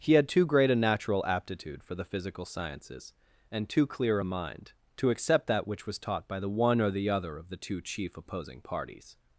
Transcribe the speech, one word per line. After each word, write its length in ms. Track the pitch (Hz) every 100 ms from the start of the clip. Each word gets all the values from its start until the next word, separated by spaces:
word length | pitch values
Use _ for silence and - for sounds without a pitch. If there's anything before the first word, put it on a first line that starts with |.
He 100 | -
had 140 | 151 143
too 200 | 180 170
great 240 | 143 135
a 40 |
natural 480 | 120 110 107 - 98 92
aptitude 560 | 92 - 95 78 71
for 100 | -
the 100 | 90
physical 400 | - 98 92 90
sciences, 680 | 87 - 82 69 - 65 - _ _ _ _
and 180 | 110 104
too 160 | 156
clear 340 | 143 - 120 104
a 60 |
mind, 480 | 92 92 80 - - _ _ -
to 140 | 131
accept 360 | 113 - 160 -
that 200 | 107 101
which 180 | 101 -
was 120 | 101
taught 280 | - 92 -
by 140 | 98
the 80 | 101
one 320 | 107 120 117
or 100 | 104
the 200 | 98 101
other 260 | 98 87 76
of 140 | 90
the 80 | 92
two 240 | - 95
chief 340 | - - 90 -
opposing 460 | - 92 73 64
parties. 560 | - 82 64 - - - _